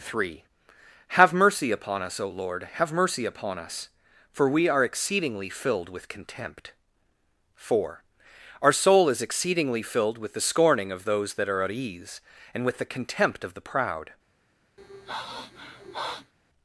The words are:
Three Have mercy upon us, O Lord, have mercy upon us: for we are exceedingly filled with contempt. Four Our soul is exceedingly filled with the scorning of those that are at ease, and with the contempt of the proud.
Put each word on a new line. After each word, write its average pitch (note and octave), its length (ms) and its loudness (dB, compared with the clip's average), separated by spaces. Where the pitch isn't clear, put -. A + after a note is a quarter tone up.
Three F#2 440 -6
Have F3+ 220 8
mercy F3+ 400 2
upon G2 300 -2
us, F2+ 180 -8
O G#2 80 -2
Lord, F#2 360 -6
have D#3 280 -2
mercy E3+ 340 0
upon G2 340 -6
us: - 300 -12
for C#3 180 2
we D#3+ 180 2
are C#3+ 160 4
exceedingly B2 640 -2
filled F#2 420 -2
with F2+ 180 -12
contempt. - 680 -14
Four F2 500 -2
Our C#3+ 100 8
soul F#3+ 360 6
is A#2+ 120 0
exceedingly C3+ 600 0
filled A2+ 340 0
with A2 160 -8
the A2 80 -4
scorning B2+ 500 4
of F#2 140 -8
those G#2 300 0
that G#2 120 0
are F#2+ 140 0
at F#2+ 80 0
ease, G2+ 500 -8
and B2 140 -4
with B2 140 0
the B2 60 -2
contempt - 580 -4
of F2+ 100 -10
the - 80 -16
proud. F#2 520 -4